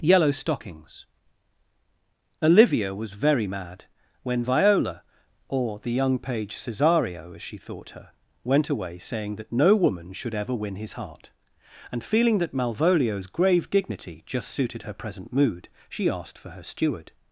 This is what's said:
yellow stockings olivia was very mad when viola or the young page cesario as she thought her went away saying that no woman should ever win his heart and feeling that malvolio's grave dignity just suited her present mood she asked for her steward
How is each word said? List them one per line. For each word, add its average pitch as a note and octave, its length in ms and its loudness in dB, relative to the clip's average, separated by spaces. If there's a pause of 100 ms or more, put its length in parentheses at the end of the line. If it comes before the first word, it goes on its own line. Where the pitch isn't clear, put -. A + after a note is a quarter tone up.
yellow D#3+ 280 6
stockings G2+ 720 -8 (1400)
olivia D3+ 540 6
was G#2 160 -6
very A#2+ 340 0
mad F#2 400 -8 (380)
when B2 200 -2
viola C3 640 2 (460)
or A#2+ 320 -4
the A#2+ 100 -4
young C3 300 2
page A2+ 360 -6
cesario G#2 760 0
as F2 80 -14
she - 160 -12
thought - 320 -12
her - 220 -16 (320)
went C#3+ 260 2
away F2+ 300 -4
saying G#2 360 -6
that - 160 -10
no D3 220 6
woman F#2+ 380 0
should A2 240 -6
ever G#2 180 -2
win G2+ 220 -4
his G#2+ 160 -8
heart F2 400 -12 (580)
and A#2+ 140 -4
feeling A3+ 340 4
that E3+ 160 -2
malvolio's B2 720 2
grave F3+ 460 2
dignity G2 520 -2
just - 280 -4
suited A#2+ 320 -4
her G#2 100 -8
present - 380 -10
mood B2 360 2 (220)
she G3 180 -2
asked F#2 300 -4
for - 120 -16
her F2 120 -14
steward A2 480 -4 (220)